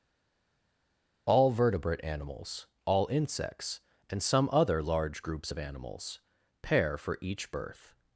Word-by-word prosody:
All 130 0 +8
vertebrate 100 - +2
animals, 75 -3 -7 0.2
all 95 +1 +4
insects 150 +1 -2 0.3
and 100 -1 -4
some 135 +4 +5
other 145 - +4
large 80 -2 -1
groups 80 0 -6
of - - -5
animals, 65 -4 -8 0.4
pair - - +2
for - - -5
each 95 +2 -6
birth. - - -9
85 Hz, 120 wpm, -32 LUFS, 75-120 Hz, 0.4 s, All